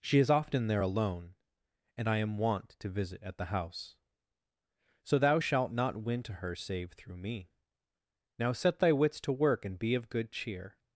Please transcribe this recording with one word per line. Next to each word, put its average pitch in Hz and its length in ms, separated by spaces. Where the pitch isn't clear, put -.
She - 160
is 135 120
often 147 380
there 104 160
alone 95 540
and 113 80
I 110 120
am 107 200
wont 107 400
to 104 100
visit 92 340
at 95 160
the 92 80
house; 85 500
so 143 160
thou 143 220
shalt 131 320
not 123 260
win 117 280
to 101 100
her 90 200
save 90 380
through - 240
me. 95 320
Now 120 140
set 170 260
thy 170 140
wits 147 280
to 143 120
work 135 320
and 95 140
be 113 160
of 120 160
good 113 200
cheer." 95 460